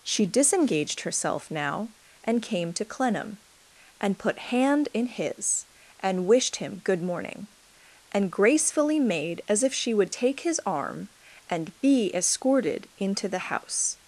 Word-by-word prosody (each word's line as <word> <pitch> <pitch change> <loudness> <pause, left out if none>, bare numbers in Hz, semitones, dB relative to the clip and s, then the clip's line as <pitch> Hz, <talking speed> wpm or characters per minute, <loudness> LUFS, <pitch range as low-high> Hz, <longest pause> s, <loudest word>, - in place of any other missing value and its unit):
She 215 - +2
disengaged 260 - +3
herself - - -2
now, 160 +9 -4 0.3
and 235 +1 +1
came 180 -7 -4
to 215 - -3
Clennam, 220 -4 -3 0.6
and 200 -2 -1
put 195 - -2
hand 275 +3 +2
in 225 +2 0
his - - -1 0.3
and 185 -1 -1
wished 250 +5 +4
him 195 - -9
good 190 -1 0
morning, 180 +3 -6 0.6
and 200 -3 0
gracefully 300 - +4
made 170 - -1
as 210 +4 +3
if 265 - +2
she 235 - 0
would 200 -4 +2
take 255 +1 -1
his 330 -3 0
arm - - -4 0.4
and 175 +1 -5
be 260 -10 +3
escorted 260 +9 +2
into 200 +1 -2
the 185 -1 -4
house. 190 - -1
215 Hz, 145 wpm, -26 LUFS, 185-260 Hz, 0.6 s, wished